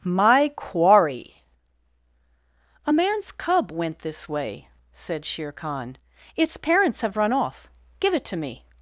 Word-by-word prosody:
'My 220 +11 +5
quarry. 170 - +3 1.4
A 295 - +3
man's 390 +6 +1
cub 355 -1 0
went 165 0 -5
this 155 -1 -9
way,' 150 -1 -6 0.2
said 155 - -7
Shere 150 -3 -5
Khan. 135 -4 -8 0.4
'Its 320 0 +1
parents 340 - +2
have 215 -2 -3
run 210 +2 +2
off. 270 - -2 0.3
Give 395 -2 +1
it 300 - -1
to 190 - -3
me.' 135 - -8
195 Hz, 135 wpm, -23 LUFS, -, 1.4 s, My